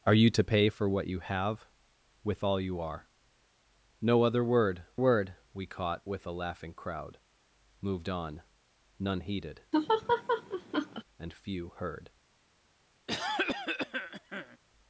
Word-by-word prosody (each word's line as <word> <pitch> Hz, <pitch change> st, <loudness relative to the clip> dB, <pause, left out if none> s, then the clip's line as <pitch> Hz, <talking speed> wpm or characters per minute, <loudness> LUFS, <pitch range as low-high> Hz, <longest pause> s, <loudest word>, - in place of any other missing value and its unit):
"Are 105 Hz, -, +8 dB
you 115 Hz, +1 st, +10 dB
to 110 Hz, 0 st, +5 dB
pay 105 Hz, +1 st, +6 dB
for 105 Hz, -1 st, 0 dB
what 100 Hz, 0 st, +1 dB
you 90 Hz, +1 st, -4 dB
have 100 Hz, +3 st, -2 dB, 0.6 s
With -, -, -2 dB
all 100 Hz, -1 st, +3 dB
you 95 Hz, -2 st, -3 dB
are?" 80 Hz, -3 st, -7 dB, 0.9 s
No 120 Hz, +1 st, +6 dB
other 120 Hz, +1 st, +4 dB
word 110 Hz, -7 st, +4 dB
word 115 Hz, -7 st, +4 dB, 0.2 s
We 95 Hz, -2 st, -7 dB
caught, 85 Hz, +3 st, -4 dB
with 100 Hz, -1 st, -6 dB
a 85 Hz, -, -5 dB
laughing 85 Hz, -1 st, -6 dB
crowd -, -, -9 dB, 0.6 s
Moved 95 Hz, -3 st, -3 dB
on. 80 Hz, -3 st, -5 dB, 0.6 s
None 95 Hz, -2 st, -1 dB
heeded, 100 Hz, +2 st, -6 dB, 1.6 s
and 85 Hz, 0 st, -11 dB
few 90 Hz, 0 st, -7 dB
heard. -, -, -8 dB
95 Hz, 115 wpm, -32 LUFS, 90-105 Hz, 1.6 s, you